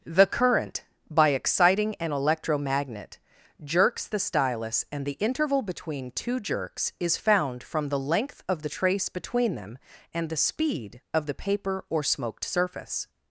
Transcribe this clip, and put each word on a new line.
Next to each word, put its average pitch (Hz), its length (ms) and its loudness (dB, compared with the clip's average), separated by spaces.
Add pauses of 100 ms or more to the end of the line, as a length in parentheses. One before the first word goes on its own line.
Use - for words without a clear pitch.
The 170 200 6
current, 220 580 0 (280)
by 156 180 6
exciting 190 680 2
an 160 120 -2
electromagnet, 143 1080 0 (440)
jerks 175 440 2
the 208 100 -2
stylus, 127 760 0
and 143 140 -4
the 139 140 -4
interval 269 420 0
between 151 480 -6
two 247 300 -4
jerks 110 600 -4
is 170 180 -2
found 147 460 2
from 151 260 -2
the 139 100 0
length 165 500 -2
of 160 140 -2
the 151 60 -4
trace 190 400 0
between 226 440 -2
them 110 240 -10 (340)
and 165 180 -4
the 156 80 -4
speed 147 640 -4 (120)
of 156 140 0
the 147 80 -4
paper 196 560 -2
or 160 100 2
smoked - 420 -4
surface. - 680 -4 (220)